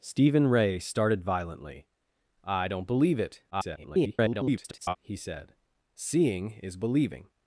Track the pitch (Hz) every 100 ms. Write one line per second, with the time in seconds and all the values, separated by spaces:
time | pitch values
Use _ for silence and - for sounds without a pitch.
0 | - - 143 147 143 120 104 90 - -
1 | 107 107 90 90 85 76 71 69 - _
2 | _ _ _ _ 87 95 95 95 92 123
3 | 165 135 95 - _ 95 90 78 - 196
4 | 123 - 110 107 131 120 - - - 90
5 | - 98 - 78 - _ _ _ _ -
6 | - 156 151 92 104 110 95 92 113 139
7 | 123 65 98 _